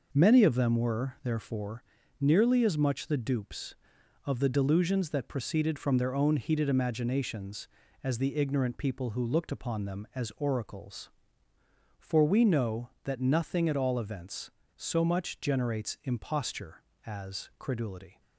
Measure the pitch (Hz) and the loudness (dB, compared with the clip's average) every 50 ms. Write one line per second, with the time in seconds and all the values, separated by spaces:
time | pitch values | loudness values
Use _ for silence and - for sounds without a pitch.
0 | _ _ - 139 160 208 247 254 220 160 117 127 123 117 117 117 120 120 110 110 | _ _ 4 6 6 8 8 8 8 6 6 4 2 4 4 2 2 0 0 -2
1 | 131 135 - - - 127 117 113 - - 117 107 104 101 110 120 _ _ _ _ | -2 -4 -8 -6 -4 -2 -2 -2 -4 -6 -6 -6 -6 -6 -8 -12 _ _ _ _
2 | _ _ _ _ 139 143 156 190 226 240 254 247 240 214 160 151 147 143 139 - | _ _ _ _ 2 4 4 4 4 4 4 4 2 2 2 2 2 0 0 -2
3 | - - 151 135 113 127 127 113 101 _ - - - - - _ _ _ _ _ | -4 -4 -4 -2 0 0 -2 -2 -2 _ -14 -14 -14 -14 -16 _ _ _ _ _
4 | _ _ _ _ _ 143 135 120 139 135 127 147 135 139 151 175 180 165 196 196 | _ _ _ _ _ -4 -2 0 0 0 2 2 2 4 4 4 4 2 0 0
5 | 185 151 - 139 - _ - 135 - - - 156 151 156 156 - - 147 131 123 | 0 0 -4 -4 -4 _ -6 -6 -6 -2 -2 0 0 0 -2 -2 0 2 2 2
6 | 123 127 127 139 143 151 151 135 - - 156 147 151 139 135 131 127 123 110 113 | 2 0 0 2 2 2 2 0 0 0 0 0 2 2 2 2 0 0 -2 -2
7 | 120 120 127 139 131 - - 107 98 98 104 - - _ _ _ _ _ _ _ | -2 -2 -2 -2 -4 -4 -8 -8 -8 -10 -10 -12 -14 _ _ _ _ _ _ _
8 | - 135 123 110 131 139 120 151 143 135 139 139 131 123 120 - - 139 131 - | -4 -4 -2 0 -2 0 0 0 0 0 2 0 0 0 -2 -2 -2 -4 -2 -2
9 | 131 120 104 123 123 117 127 165 - - 139 - - 123 113 104 101 101 95 98 | -4 -4 -2 -2 -2 2 0 0 0 -2 -8 -6 -4 -4 -4 -2 -4 -4 -6 -8
10 | 107 - _ 131 120 - - _ 143 143 135 123 113 - - 95 90 104 - - | -10 -8 _ -6 -6 -6 -6 _ -2 -2 -2 -2 -4 -6 -12 -14 -14 -14 -16 -16
11 | - - _ _ _ _ _ _ _ _ _ _ _ _ _ _ _ _ _ _ | -18 -18 _ _ _ _ _ _ _ _ _ _ _ _ _ _ _ _ _ _
12 | _ _ - 156 151 151 185 226 240 214 175 143 123 113 110 117 120 - _ _ | _ _ 2 4 4 4 4 4 4 4 4 4 2 0 -2 -4 -8 -10 _ _
13 | _ 139 135 117 127 131 143 165 160 - - 175 170 160 147 139 131 127 127 123 | _ -6 -4 0 0 2 2 2 0 -2 -2 0 0 0 0 0 0 0 0 -2
14 | 110 101 110 90 87 98 - - - - _ _ _ _ _ _ - - - 165 | -4 -4 -8 -10 -10 -12 -12 -14 -14 -16 _ _ _ _ _ _ -10 -2 0 0
15 | 165 170 170 180 175 - - _ - 147 139 131 123 120 113 107 104 - - _ | 2 2 0 -2 -2 -6 -12 _ -2 -2 0 0 0 -2 -2 -4 -6 -8 -10 _
16 | _ 135 123 113 - - 156 147 123 - - - 98 80 80 - _ _ _ _ | _ -4 -4 -4 -4 -4 -4 -4 -4 -4 -10 -10 -14 -14 -16 -20 _ _ _ _
17 | _ 113 107 101 98 98 98 - - - _ _ - - 127 110 117 104 95 90 | _ -10 -8 -8 -8 -8 -10 -10 -12 -14 _ _ -4 -4 -2 -2 -4 -6 -6 -10
18 | - 87 - _ _ _ _ | -14 -18 -20 _ _ _ _